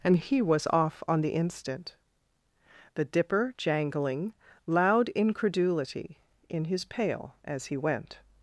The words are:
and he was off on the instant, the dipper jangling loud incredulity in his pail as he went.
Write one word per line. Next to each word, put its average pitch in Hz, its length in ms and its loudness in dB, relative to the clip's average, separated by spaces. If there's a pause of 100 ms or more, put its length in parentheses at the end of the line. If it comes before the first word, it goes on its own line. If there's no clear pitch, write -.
and 180 140 6
he 262 240 0
was 160 260 2
off 160 400 2
on 160 140 2
the 156 80 0
instant, 165 640 -4 (1000)
the 156 100 0
dipper 196 520 0
jangling 151 760 -2 (340)
loud 190 420 4
incredulity 180 1080 0 (300)
in 160 160 -2
his 180 200 -4
pail - 500 -4 (100)
as 139 220 -8
he 143 100 -4
went. 135 420 -2 (240)